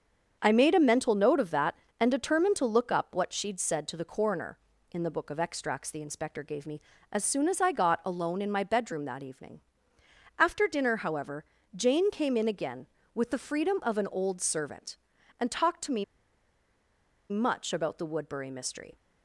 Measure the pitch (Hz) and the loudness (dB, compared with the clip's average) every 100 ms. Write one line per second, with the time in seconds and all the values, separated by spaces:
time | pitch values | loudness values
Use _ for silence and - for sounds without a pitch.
0 | _ _ _ _ 214 220 285 370 269 240 | _ _ _ _ 6 8 8 8 6 6
1 | 247 202 208 311 190 147 156 - _ _ | 4 4 6 4 2 0 0 -2 _ _
2 | 247 269 - 311 370 403 240 220 247 160 | 2 2 0 2 2 2 2 2 2 -2
3 | - 180 180 - 202 185 - 156 151 165 | 0 -4 -2 -4 -6 -4 -2 -2 -4 -8
4 | 165 - 214 175 107 - _ _ _ 175 | -8 -2 0 0 -6 -12 _ _ _ -4
5 | 170 151 - 147 170 - 156 135 - 156 | -2 -2 -6 -4 -4 -4 -6 -6 -6 -10
6 | 151 - 156 - 147 147 151 151 _ _ | -10 -8 -8 -8 -8 -8 -8 -12 _ _
7 | _ 208 - 277 311 381 370 269 175 170 | _ -4 -2 0 0 2 0 4 2 2
8 | 190 175 170 185 202 202 196 226 226 160 | -2 -4 -2 -2 -2 -4 0 -2 -2 -8
9 | 143 127 139 127 - 156 _ _ _ _ | -6 -8 -12 -16 -20 -20 _ _ _ _
10 | _ _ - - 339 - 415 294 254 226 | _ _ -20 2 2 2 0 2 0 0
11 | 180 156 139 143 - _ _ 185 240 294 | -2 -4 -4 -10 -12 _ _ 0 2 4
12 | 403 - 285 240 220 190 147 123 - _ | 2 0 0 2 0 -2 -6 -8 -16 _
13 | _ 220 233 262 - 294 320 392 240 214 | _ -4 -2 -4 -4 -2 0 0 0 -2
14 | 202 185 190 185 - 160 147 98 - - | -2 -2 -2 -2 -2 -2 -6 -10 -16 -18
15 | _ _ _ _ 240 - 330 339 - 226 | _ _ _ _ -4 2 0 0 -6 -4
16 | 202 _ _ _ _ _ _ _ _ _ | -4 _ _ _ _ _ _ _ _ _
17 | _ _ _ 202 247 - - 170 160 - | _ _ _ -2 0 -2 -4 -2 -2 -4
18 | 165 156 147 143 135 131 127 - 98 - | -4 -4 -6 -8 -8 -8 -8 -10 -18 -20
19 | _ _ | _ _